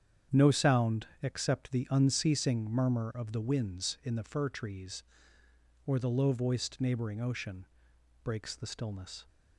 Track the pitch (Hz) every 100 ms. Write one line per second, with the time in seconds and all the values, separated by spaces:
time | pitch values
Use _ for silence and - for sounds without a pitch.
0 | _ _ _ 135 143 131 151 123 113 110
1 | - - 135 - - 135 - 127 - 135
2 | 135 - 160 143 139 117 107 117 127 120
3 | 113 120 110 113 110 139 107 90 - -
4 | 131 117 101 151 143 - 110 95 92 -
5 | - - - - - - _ _ - 131
6 | 123 120 139 120 123 123 - - 127 123
7 | 113 104 123 117 - 92 92 _ _ _
8 | _ - 123 110 - - 110 - 110 98
9 | 95 - - _ _